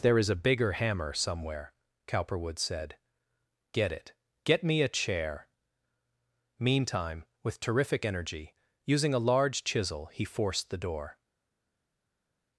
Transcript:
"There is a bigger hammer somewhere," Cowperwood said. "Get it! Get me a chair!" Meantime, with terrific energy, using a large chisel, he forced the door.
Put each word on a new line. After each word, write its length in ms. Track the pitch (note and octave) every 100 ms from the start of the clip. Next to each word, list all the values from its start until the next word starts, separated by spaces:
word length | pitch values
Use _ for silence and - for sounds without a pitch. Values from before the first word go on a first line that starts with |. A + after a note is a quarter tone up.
"There 160 | B2 A#2
is 140 | G#2
a 100 | F#2
bigger 300 | C3 B2+ A2
hammer 420 | F2 A2+ F#2+ D2+
somewhere," 600 | - - E2+ D#2+ D2+ D2 _ _ _ -
Cowperwood 500 | G2 F2 F#2 E2 E2
said. 400 | - E2 D#2 - _ _ _ _ _ _ _
"Get 200 | A2+ G2+
it! 220 | - - _ _ _
Get 180 | - E3
me 180 | E3+ D#3
a 80 | C3+
chair!" 580 | - - F2 D#2 D2 - _ _ _ _ _ _ _ _ _ _ _
Meantime, 680 | A#2 C3+ B2+ G2 E2 D#2+ - _
with 160 | A#2 -
terrific 480 | - A#2 C#3+ C#3 A2
energy, 480 | F#2 E2 D#2+ D#2 _ _ _ -
using 280 | C#3+ D3+
a 120 | B2+ A#2
large 400 | B2+ C#3 C3+ -
chisel, 400 | A#2+ F#2 D#2 D#2+
he 180 | -
forced 460 | G#2 - G2+ - -
the 80 | F2+
door. 400 | F2+ D#2 D2 - _ _ _ _ _ _ _ _ _ _ _ _ _